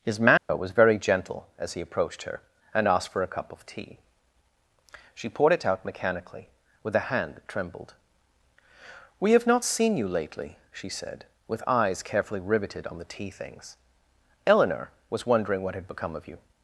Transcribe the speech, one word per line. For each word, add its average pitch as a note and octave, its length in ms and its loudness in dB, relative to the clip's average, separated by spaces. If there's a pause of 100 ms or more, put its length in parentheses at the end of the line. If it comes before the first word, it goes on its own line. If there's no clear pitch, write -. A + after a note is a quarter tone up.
His G#2+ 160 -4
manner A#2 360 4
was F2+ 160 -4
very A2+ 260 6
gentle F#2 500 -2 (120)
as - 140 -8
he F2+ 80 -6
approached E2+ 420 -4
her - 180 -10 (320)
and G#2+ 140 2
asked F2+ 220 2
for G2 120 -2
a F2+ 120 -4
cup - 180 -8
of - 160 -18
tea. - 320 -14 (1120)
She - 160 -8
poured D3 240 4
it E3 120 -2
out F#2+ 200 0
mechanically, - 640 -6 (340)
with G#2+ 120 -4
a G2+ 140 0
hand F#2 260 -4
that - 140 -20
trembled. - 460 -8 (1200)
"We G#3 120 4
have A#3 140 6
not A#3+ 200 4
seen A3+ 340 0
you G#2 100 0
lately," - 520 -6 (120)
she - 180 -12
said, - 360 -12 (220)
with A2 180 -4
eyes G#2+ 380 2
carefully G2+ 360 -2
riveted G2 460 -2
on E2+ 140 -10
the E2+ 120 -14
tea G2 200 -10
things. - 480 -14 (680)
"Eleanor G#2+ 460 4 (180)
was - 180 -4
wondering G2+ 360 2
what F#2 120 -4
had F2+ 120 -10
become E2 300 -8
of D2+ 100 -12
you." - 120 -16 (240)